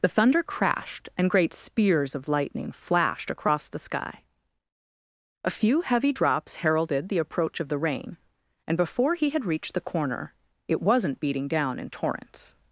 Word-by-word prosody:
The 185 - +5
thunder 245 - +5
crashed 330 - -2
and 180 0 +3
great 180 -3 +4
spears 165 - +1
of 140 +2 -7
lightning 145 -1 -1
flashed - - 0
across 150 -1 0
the - - -8
sky. - - -6 1.2
A - - +1
few 245 +9 +2
heavy 275 0 +2
drops 155 - +1
heralded 155 -1 +1
the 195 - 0
approach 160 +1 -1
of 160 - -3
the 150 - -1
rain, 150 -2 -3 0.5
and 165 +1 0
before 250 - +2
he 300 -3 +1
had 305 -3 -1
reached 160 -4 -3
the 180 - 0
corner 150 -8 -4 0.3
it - - 0
wasn't 215 - +2
beating 140 -1 -1
down 145 -4 0
in - - -9
torrents. - - -6
165 Hz, 165 wpm, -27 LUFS, 150-220 Hz, 1.2 s, The